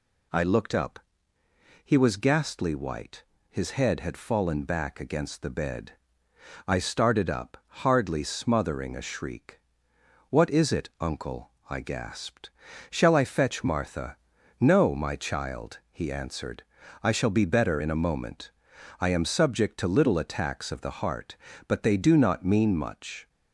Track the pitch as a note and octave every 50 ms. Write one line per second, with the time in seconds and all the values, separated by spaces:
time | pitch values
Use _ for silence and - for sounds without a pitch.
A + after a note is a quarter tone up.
0 | _ _ _ _ _ _ - E2+ F2 F2+ G2+ A2+ - - - G2 C2+ - _ -
1 | _ _ _ _ _ _ _ _ _ _ _ _ _ _ - _ _ _ D3+ C#3
2 | C3 A#2+ G2 G2+ - C3+ D3 D#3+ D3 - - - F#2 E2+ D2+ C2+ C#2 C2 A#1+ A1+
3 | - - - - _ _ _ _ _ _ _ - F2+ - - - C3+ A#2 F2 D#2+
4 | - E2+ C2+ - - - A#2+ G#2+ G2 E2+ D#2 D2 C#2+ C2+ F2 E2 D2 D2 _ -
5 | D2 C2+ - D2+ D2 C#2 - - - D2 B1 - D2+ C#2 B1 A#1 A1 - - _
6 | _ _ _ _ _ _ _ _ - - - - - - G2 F#2 - - - -
7 | A2+ A#2 A#2 G#2+ F#2 D#2+ D2+ B1 A#1+ - - - _ _ - - - C3+ B2+ B2+
8 | G#2 F2 D#2+ D2+ C#2+ - - - - A#2+ A#2 A2+ F#2 E2 D2+ C2+ C2+ B1+ B1+ B1+
9 | B1 - - - - C2 A#1+ A#1+ _ - - _ _ _ _ _ _ _ _ _
10 | _ _ _ _ _ _ - D3 E3+ - C#3 D#3 D#3+ - A2 D2+ - - _ _
11 | - E2 D#2 - - C#2+ B1+ A#1+ - _ _ _ _ - C#2 C2+ C2+ - C#2 B1
12 | A#1 A1 - - - - _ _ - - _ _ - - - - - - - -
13 | F3+ E3+ E3 D3 C3 - - - C#3 A#2+ - - - E2+ D#2 D2 C#2 - - -
14 | B1+ B1 - _ _ _ _ _ _ _ _ _ B2 C#3 F3+ G3+ E3 F#2+ C#2+ C#2
15 | D2 C#2+ C#2+ C#2+ - - - D2+ C#2 C2 C2 A#1 A1+ - - - _ _ _ -
16 | F2+ C#2+ C2+ C#2 C2+ C2 - - - B1 A#1+ - - _ _ _ - - - -
17 | - G#2+ A2+ - - A#2 F#2 A2 G#2 E2 E2+ A#2 A#2 F#2 D#2+ D2 D#2 D#2 D#2 D#2+
18 | E2 F2 D#2 C2 A#1+ A1+ - _ - - _ _ _ _ _ - - - - _
19 | F#2 F#2 F2+ E2+ E2 - - - E3 C#3+ G#2+ - G#2+ F#2+ _ - - F2 F#2 B2+
20 | D#3 C3+ F#2+ D#2+ D2+ - - - F2 C#2+ C2 _ - - - C2+ - - - -
21 | - F#2 C#2 A#1 - - - _ - - - - - _ G#2 - - A#2 G#2 G2
22 | F#2 D#3 E3 D#3 B2+ G2 F2 - - F2+ G2+ G#2+ A2 G#2+ F#2+ D#2 C#2 A1 G#1 _
23 | - - - - - _ _ _ _ _